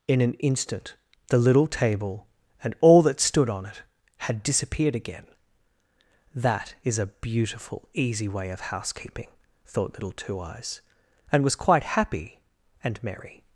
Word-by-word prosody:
In 130 Hz, -3 st, +4 dB
an 120 Hz, 0 st, +2 dB
instant 135 Hz, -2 st, -3 dB, 0.3 s
the -, -, +4 dB
little 130 Hz, +5 st, +6 dB
table, 105 Hz, -6 st, -2 dB, 0.3 s
and 115 Hz, -, -5 dB
all 165 Hz, +1 st, +12 dB
that 145 Hz, -2 st, +1 dB
stood 145 Hz, -6 st, +4 dB
on 95 Hz, -4 st, -5 dB
it, 110 Hz, -, -15 dB, 0.3 s
had 115 Hz, -4 st, -5 dB
disappeared 145 Hz, +1 st, +1 dB
again. 115 Hz, -, -9 dB, 1.1 s
"That -, -, -1 dB
is 120 Hz, -3 st, 0 dB
a 105 Hz, -, -1 dB
beautiful, 115 Hz, +2 st, -5 dB
easy 115 Hz, -7 st, -2 dB
way 95 Hz, -2 st, -6 dB
of 95 Hz, -, -10 dB
housekeeping," -, -, -8 dB, 0.4 s
thought -, -, -4 dB
Little -, -, -9 dB
Two 100 Hz, -2 st, -8 dB
Eyes, 85 Hz, -3 st, -9 dB, 0.5 s
and 145 Hz, -1 st, +4 dB
was 140 Hz, -1 st, +2 dB
quite 170 Hz, -3 st, +4 dB
happy 220 Hz, -1 st, -3 dB, 0.4 s
and -, -, -4 dB
merry. -, -, -11 dB
120 Hz, 145 wpm, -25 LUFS, 105-140 Hz, 1.1 s, all